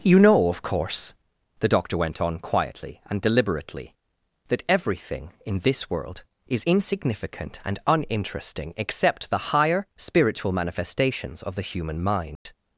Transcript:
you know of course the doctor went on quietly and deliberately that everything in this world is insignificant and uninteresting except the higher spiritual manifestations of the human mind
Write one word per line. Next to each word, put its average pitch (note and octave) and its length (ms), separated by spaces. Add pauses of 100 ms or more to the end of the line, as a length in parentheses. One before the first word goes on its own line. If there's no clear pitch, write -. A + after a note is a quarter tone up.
you F#3 140
know F#3+ 320
of F2 140
course - 500 (460)
the A2 80
doctor G2 280
went E2 240
on E2 200
quietly - 680
and G2+ 140
deliberately G2 720 (540)
that - 200
everything F2+ 680 (120)
in G2 140
this - 320
world D#2+ 320 (240)
is A#2+ 180
insignificant E3+ 1000
and G2 200
uninteresting G#2 920
except - 520
the - 220
higher D#3+ 460
spiritual A2+ 560
manifestations F2 920
of F#2 140
the G2 100
human D#2+ 340
mind F2 520 (240)